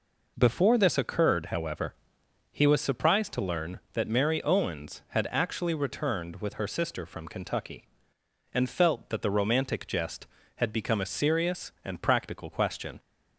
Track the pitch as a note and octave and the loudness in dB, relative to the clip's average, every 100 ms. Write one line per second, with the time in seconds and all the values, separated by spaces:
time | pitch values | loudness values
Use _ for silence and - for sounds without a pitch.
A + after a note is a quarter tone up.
0 | _ _ _ - A#2+ - G3 A#3+ F#3+ - | _ _ _ 2 2 6 4 6 4 2
1 | B2 - D#3+ F2+ D#2+ F2 D#2+ D#2 D#2 _ | -2 2 4 2 0 -4 -2 -4 -6 _
2 | _ _ _ _ _ - D3 D3 - B2+ | _ _ _ _ _ 2 4 4 2 2
3 | D#3 G3+ G#3 - F#2+ E2+ D#2+ - _ - | 2 2 0 -2 -2 -2 -4 -8 _ -4
4 | G#2+ A#2 D3 D#3+ - F#3+ A#2+ D2+ D2 - | 0 2 2 0 0 0 0 -4 -10 -12
5 | _ A2+ G#2 C3+ F3 - F3 D#3+ C#3 - | _ -2 -2 -2 -2 -2 -2 -2 -4 -2
6 | D3 G2 E2+ F2+ G#2 - G#2 - E3+ - | -2 -2 -4 -6 -6 -4 -4 -2 -4 -4
7 | D#2+ - E2 G2 F#2 A#2 - - _ _ | -8 -10 -8 -10 -2 -4 -4 -16 _ _
8 | _ _ _ _ _ B2 B2+ - F3 B2+ | _ _ _ _ _ -2 -2 4 4 4
9 | - G#2+ A2 G2+ G2+ B2 C3+ G#2 - F2+ | -4 -2 0 2 2 0 0 -6 -2 -4
10 | E2 - - _ _ - A2 G#2+ G#2 G#2+ | -2 -8 -16 _ _ -4 -2 -2 0 0
11 | F#2+ - D3 D#3+ E3+ F3+ - _ - F#2 | 0 0 0 2 -2 -4 -10 _ -10 -2
12 | - B2 - - E2+ - G2+ - D#2 C2+ | 2 2 0 -8 -6 0 -2 -2 -10 -12
13 | _ _ _ | _ _ _